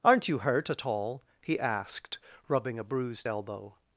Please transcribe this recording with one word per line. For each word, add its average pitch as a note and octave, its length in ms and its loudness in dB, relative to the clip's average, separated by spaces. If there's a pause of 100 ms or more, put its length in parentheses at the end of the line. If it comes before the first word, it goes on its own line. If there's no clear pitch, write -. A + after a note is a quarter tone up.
"Aren't B3 240 8
you D3 120 0
hurt C3 300 2
at - 160 -4
all?" A#2 380 -2 (180)
he - 180 -2
asked, - 580 -4 (300)
rubbing B2+ 320 0
a A2 40 -6
bruised A#2+ 460 -4
elbow. G2+ 520 -6 (180)